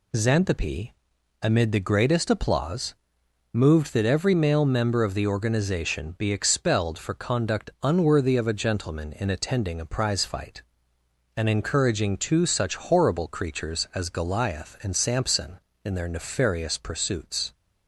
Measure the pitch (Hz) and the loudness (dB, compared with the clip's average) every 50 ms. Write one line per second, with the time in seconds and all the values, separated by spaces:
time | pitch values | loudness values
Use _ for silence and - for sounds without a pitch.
0 | _ _ - 113 104 123 135 170 190 - 156 - - 78 65 78 107 - _ _ | _ _ -4 0 2 4 4 4 4 2 0 -2 -2 -4 -4 -6 -8 -10 _ _
1 | _ _ _ _ _ _ _ _ - 110 110 117 117 110 107 107 92 - 104 101 | _ _ _ _ _ _ _ _ 0 2 4 4 4 4 2 0 2 2 4 4
2 | 113 139 165 170 - - 233 - - - 92 69 - 85 90 131 - - - _ | 4 4 4 2 2 0 0 0 2 0 0 0 0 -6 -8 -8 -8 -10 -12 _
3 | _ _ _ _ _ _ _ _ _ _ - 117 127 143 160 165 143 - - 123 | _ _ _ _ _ _ _ _ _ _ 0 4 6 6 6 6 4 2 0 0
4 | 107 110 139 160 170 196 190 170 151 147 147 151 151 139 127 120 120 120 117 120 | 2 4 2 2 2 2 2 4 4 4 4 4 4 2 2 2 2 2 2 2
5 | 113 101 95 104 104 104 101 98 104 113 113 110 101 98 95 85 80 - - - | 0 0 0 0 0 0 0 0 0 0 0 0 0 -2 -2 -2 -2 -4 -4 -6
6 | 78 80 90 _ 107 101 101 95 - - - - _ 175 147 104 85 82 80 - | -6 -10 -6 _ -2 -2 -2 0 0 0 0 0 _ 0 0 2 0 -2 -6 -8
7 | - - 101 _ - - 123 120 113 107 110 104 - - _ _ - 135 165 185 | -8 -10 -10 _ -4 -4 -2 -2 0 0 -2 -4 -4 -10 _ _ -2 0 2 4
8 | 175 151 151 147 127 131 127 123 113 113 107 101 - 113 107 101 - - 82 78 | 4 4 4 4 4 4 2 2 2 0 -2 0 0 0 0 -2 -4 -6 -8 -8
9 | 76 78 - - 101 98 95 - - - 135 127 107 90 82 82 82 - - - | -8 -10 -6 -4 -2 -2 -2 -2 -2 -2 -2 -2 -2 -2 -4 -6 -8 -6 -2 -2
10 | 110 107 101 95 - - - 67 - - _ - _ _ _ _ _ _ _ _ | 0 0 0 -2 -2 -4 -6 -10 -10 -12 _ -20 _ _ _ _ _ _ _ _
11 | _ _ _ _ _ _ _ - 110 110 110 107 101 - - 143 135 123 110 104 | _ _ _ _ _ _ _ -2 0 2 2 0 0 0 0 2 2 2 0 0
12 | 107 101 98 - - - 165 165 175 160 - - 101 95 - - - - 160 180 | 0 -2 -2 -2 -2 0 2 2 2 0 0 -2 -2 -2 -4 -10 -2 2 2 4
13 | 165 117 87 85 82 - - - 98 80 - - - 78 82 - - - - 98 | 4 4 2 0 -6 -6 -6 -6 -6 -6 -6 -8 -8 -6 -6 -6 -6 -6 -6 -6
14 | 90 87 - 90 85 87 95 107 123 107 78 78 - - - - - 98 90 - | -6 -4 -4 -4 -2 -2 -2 -2 -2 -4 -4 -8 -12 -16 -16 -8 -6 -4 -2 -2
15 | - 123 120 131 127 - - - 80 76 92 - _ _ _ _ _ 104 95 90 | 0 0 0 0 0 0 -2 -2 -2 -8 -14 -18 _ _ _ _ _ -4 -4 -4
16 | 87 85 85 85 - - - - 131 110 90 82 80 78 - - - - 82 - | -4 -4 -6 -6 -8 -6 0 2 2 2 2 0 -4 -6 -6 -6 -6 -10 -6 -6
17 | - - 98 80 - _ - - - - _ _ _ _ _ _ _ | -4 -4 -4 -6 -6 _ -6 -6 -6 -6 _ _ _ _ _ _ _